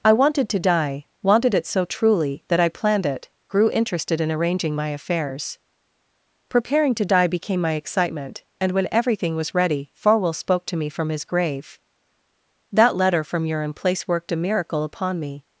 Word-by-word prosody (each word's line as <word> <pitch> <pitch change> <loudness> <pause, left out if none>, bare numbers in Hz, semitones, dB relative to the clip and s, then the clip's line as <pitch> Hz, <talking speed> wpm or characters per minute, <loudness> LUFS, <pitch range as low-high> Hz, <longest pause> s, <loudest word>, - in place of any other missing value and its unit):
I 215 - +8
wanted 275 0 +3
to 200 - 0
die; 155 -6 0 0.2
wanted 220 +5 +4
it - - +1
so 185 -2 0
truly 170 -8 +1
that 170 -1 +2
I 170 -1 +5
planned 210 +2 0
it; 140 -3 -4 0.2
grew 205 +3 +3
interested 175 -7 -1
in 160 -1 0
arranging 165 0 -1
my 150 0 -2
affairs. 145 -1 -4 0.9
Preparing 265 +2 +2
to 210 - -1
die 180 -2 +4
became 180 +2 -2
my 165 -2 0
excitement, 155 -2 -3 0.2
and 190 -1 +1
when 190 0 +1
everything 220 -8 +1
was 160 0 -3
ready, 155 -6 0
Farwell 210 -6 +3
spoke 180 +2 -1
to 175 - -4
me 155 -2 -2
from 155 +1 -4
his 155 -1 -3
grave! 165 -6 -3 0.9
That 225 +2 +6
letter 185 -3 +2
from 160 +2 -3
your 160 -1 -2
In 150 0 -4
Place 185 +4 -2
worked 170 0 -2
a - - +1
miracle 170 -3 -1
upon 185 +4 -4
me. 145 -2 -8
175 Hz, 180 wpm, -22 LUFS, 155-195 Hz, 0.9 s, I